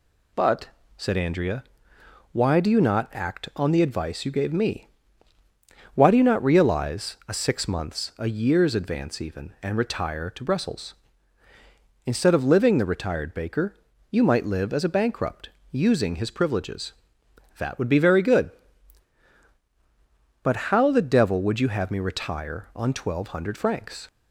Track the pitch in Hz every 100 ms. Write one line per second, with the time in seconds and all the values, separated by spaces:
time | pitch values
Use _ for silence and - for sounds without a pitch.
0 | _ _ _ - 123 113 - _ _ -
1 | - 92 87 90 87 120 - _ _ -
2 | - - _ 120 123 160 190 226 131 104
3 | - - 90 - - - 143 165 165 104
4 | 82 - 139 139 143 165 220 - _ _
5 | _ _ _ _ _ _ _ - - -
6 | 147 240 247 226 131 170 143 76 73 90
7 | - - - 107 - - - 87 78 -
8 | - - 113 107 117 165 170 107 85 76
9 | 71 - 80 71 71 - 98 107 120 -
10 | 85 78 87 - 123 190 - - - -
11 | _ _ _ _ _ - - _ _ _
12 | - 120 180 170 131 175 247 170 92 87
13 | 101 82 76 - 82 - 196 _ _ _
14 | _ 208 214 120 104 95 101 131 175 190
15 | 233 - 87 - - _ _ 131 202 196
16 | 92 85 113 - 170 110 - - - _
17 | _ _ _ _ _ - 73 - 120 143
18 | 170 185 196 220 - - _ _ _ _
19 | _ _ _ _ _ _ _ _ _ _
20 | _ _ _ _ 131 123 - 208 277 269
21 | 147 127 104 92 101 113 127 104 95 101
22 | 92 - - 78 76 73 - - 120 131
23 | - 85 101 82 87 - 220 190 - -
24 | - _ _